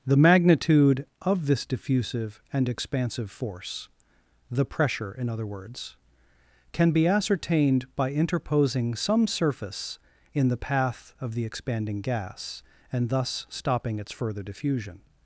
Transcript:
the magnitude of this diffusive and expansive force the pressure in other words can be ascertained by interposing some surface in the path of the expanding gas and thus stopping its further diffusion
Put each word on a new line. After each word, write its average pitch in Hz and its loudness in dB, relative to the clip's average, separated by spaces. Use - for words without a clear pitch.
the 135 4
magnitude 156 6
of 185 -2
this 139 0
diffusive 120 -2
and 135 0
expansive 123 -4
force - -10
the 127 0
pressure 117 -4
in 123 -4
other 113 -4
words 101 -12
can 170 4
be 160 4
ascertained 165 2
by 131 0
interposing 143 0
some 220 0
surface - -4
in 135 2
the 123 0
path 131 -4
of 113 -6
the 117 -2
expanding 110 -4
gas 107 -8
and 120 0
thus 131 -4
stopping 120 -4
its 104 -12
further 107 -6
diffusion 101 -6